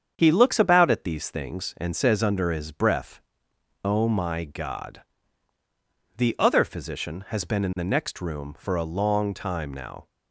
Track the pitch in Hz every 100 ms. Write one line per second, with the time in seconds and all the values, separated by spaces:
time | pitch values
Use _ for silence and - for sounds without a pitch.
0 | _ _ 160 175 254 - 185 180 165 113
1 | - 78 - 78 65 87 - - 87 85
2 | 131 104 107 98 87 80 76 - 110 76
3 | - - _ _ _ _ _ _ 98 104
4 | 113 104 87 82 78 78 71 53 50 52
5 | _ _ _ _ _ _ _ _ _ _
6 | _ - 120 - 226 254 - 87 76 73
7 | - 85 101 107 - 104 95 90 87 139
8 | - - 87 76 71 71 - 90 82 87
9 | 104 104 104 101 98 87 76 67 58 50
10 | - _ _